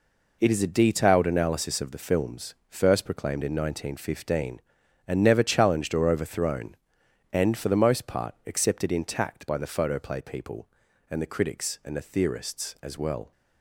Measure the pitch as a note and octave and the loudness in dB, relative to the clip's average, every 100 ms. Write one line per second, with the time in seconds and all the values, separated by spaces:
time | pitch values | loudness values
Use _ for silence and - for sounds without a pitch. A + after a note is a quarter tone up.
0 | _ _ _ _ A2+ G#2+ F#2+ F#2+ A2+ - | _ _ _ _ 2 2 0 4 4 6
1 | G#2 F#2 F2 F2 E2 D#2+ - - C2+ - | 6 6 4 2 2 -2 -4 -6 -6 -10
2 | - F2 B1 A#1+ - - _ - F#2 G2 | -2 0 0 -10 -14 -18 _ 2 4 4
3 | - - C#2+ C#2+ C#2+ D#2 D#2 D2+ C#2+ C#2+ | 0 -6 -4 -4 -4 -2 -4 -4 -8 -8
4 | - D#2 - E2 B1+ A#1 _ _ _ _ | -6 -8 -2 -2 -2 -10 _ _ _ _
5 | - F#2 G#2+ A2+ A#2 - G#2+ D#2+ D2 E2 | -2 4 6 6 4 4 4 2 0 2
6 | E2 D#2+ D#2 - E2 C#2 G#1+ - _ _ | 2 2 -2 -2 -2 -2 -8 -16 _ _
7 | _ _ _ F2+ G2 A2 G2 G2 A2+ B2+ | _ _ _ 0 0 0 0 4 4 2
8 | - - A#1 _ - - - - F2 E2+ | -4 -8 -8 _ -8 -2 0 0 -2 -2
9 | D#2+ - G#2+ _ - D2 D2 - D#2 C#2+ | -2 -4 -4 _ -6 -6 -4 -2 -2 -2
10 | - C2+ - C2 - A1+ A#1+ _ _ _ | -6 -10 -8 -12 -10 -14 -14 _ _ _
11 | _ D#2+ D#2+ - F2 - - - - D2 | _ -6 -6 -2 -4 -4 -10 -10 -10 -10
12 | - F#2+ F2 A#1 - - - - C#2+ C#2 | -6 -2 -2 -2 -10 -10 -12 -12 -14 -6
13 | D2+ C2 G#1 _ _ _ | -6 -6 -10 _ _ _